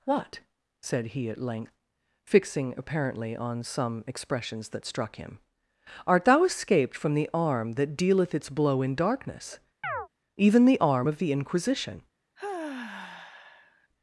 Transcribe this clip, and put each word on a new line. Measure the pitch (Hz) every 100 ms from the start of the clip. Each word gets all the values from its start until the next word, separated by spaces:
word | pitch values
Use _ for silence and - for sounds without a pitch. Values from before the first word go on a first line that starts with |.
'What!' | - 285 - - _ _ _ _
said | - 135 113
he | 135 117
at | -
length, | 123 113 113 _ _ _ _ _
fixing | - 214 - 156 131
apparently | 135 - 156 135 - 113 113
on | 120 120
some | 117 - 120 113 107
expressions | - - 127 - 113 107
that | 104
struck | - - 110 -
him, | 82 - _ _ _ _ - - -
'art | 180
thou | 214 277
escaped | 359 - - 185 123 -
from | 151
the | 147 151
arm | 165 165 123 113
that | 117 143
dealeth | 147 185 190 175
its | 156 -
blow | 143 147 135
in | 131
darkness, | 135 175 269 - 78 - - _ _ 740 554 - _ _ -
even | 208 233
the | 247 269
arm | 156 131 131
of | 151
the | 175
Inquisition? | 139 135 180 240 269 - 90 _ _ _ _ 403 359 311 254 226 196 185 180 - - - - _ _ _ _